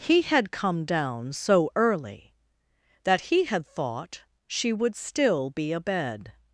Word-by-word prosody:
He 340 +2 +5
had 270 - +3
come 180 -3 -2
down 135 -7 -3
so 170 +3 +3
early 185 - 0 0.7
that 185 -1 +4
he 360 +2 +3
had 190 - -3
thought 275 - -7 0.2
she 235 -2 0
would 225 0 -1
still 250 - 0
be 155 +3 -4
abed. 165 - -4
185 Hz, 140 wpm, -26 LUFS, 150-235 Hz, 0.7 s, He